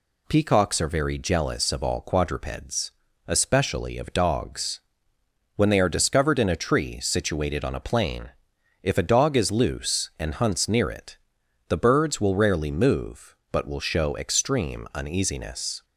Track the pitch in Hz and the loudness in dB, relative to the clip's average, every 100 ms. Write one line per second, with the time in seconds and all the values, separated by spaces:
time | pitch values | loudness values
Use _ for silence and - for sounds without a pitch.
0 | _ _ _ 151 151 120 98 - 80 80 | _ _ _ 0 4 4 4 0 0 0
1 | 71 71 - 87 69 60 - 67 65 60 | 0 -2 0 0 0 -2 -4 -2 -2 -4
2 | - 92 90 62 - 57 67 - - _ | 0 0 2 -2 -8 -10 -8 -8 -8 _
3 | _ _ - 85 - 135 135 64 62 62 | _ _ -4 -2 2 2 2 -4 -6 -8
4 | 60 - 90 65 50 - - - _ _ | -4 0 2 0 -4 -8 -8 -8 _ _
5 | _ _ _ _ _ - 104 101 92 85 | _ _ _ _ _ 2 4 6 4 2
6 | - - 139 135 101 82 - 143 67 58 | 2 4 4 2 2 0 0 0 0 -6
7 | - 90 - 78 73 73 65 67 - 120 | -4 -4 -2 -2 -2 -2 -4 -6 -2 -2
8 | 87 60 58 _ _ _ _ _ 92 95 | -2 -6 -12 _ _ _ _ _ -2 0
9 | 85 117 156 135 95 104 107 60 - - | 4 4 4 2 0 2 0 0 -4 -4
10 | - - 78 71 117 87 - 113 78 53 | -6 -6 -6 0 -2 0 0 0 0 -6
11 | - - _ _ _ _ _ 85 117 139 | -16 -20 _ _ _ _ _ 2 4 4
12 | 156 - 101 95 107 87 76 73 131 82 | 0 0 0 4 4 2 0 2 2 2
13 | 55 57 - _ _ 80 - 71 - 87 | -4 -12 -20 _ _ -4 -4 -6 -2 0
14 | 76 67 71 - - 131 76 58 57 - | 0 -2 -2 -2 0 -2 -2 -8 -10 -10
15 | 71 90 95 69 52 - - - _ | -4 -2 -2 -4 -10 -8 -8 -10 _